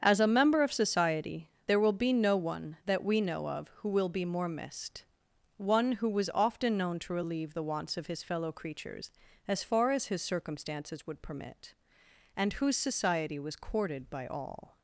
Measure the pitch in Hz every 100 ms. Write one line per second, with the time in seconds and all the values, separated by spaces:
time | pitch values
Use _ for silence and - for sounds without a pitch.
0 | 202 202 220 233 294 311 285 - 214 180
1 | 170 156 - 160 160 _ - 208 214 196
2 | 247 254 208 196 165 165 160 160 - 190
3 | 196 214 190 160 151 143 147 - 208 196
4 | 185 180 175 175 175 156 151 - - -
5 | _ _ _ _ _ - 196 220 247 233
6 | 226 202 196 - 220 - 240 208 180 170
7 | - 175 170 165 156 160 156 151 156 -
8 | 151 165 - 170 165 - 160 151 - 50
9 | - _ - - - 196 - 226 247 269
10 | - 180 - 180 - 147 - 147 - 156
11 | - 147 - 147 - - - _ _ _
12 | _ _ _ - 202 - 277 262 269 -
13 | 190 170 156 147 147 - - 220 196 139
14 | 127 139 127 143 131 - - _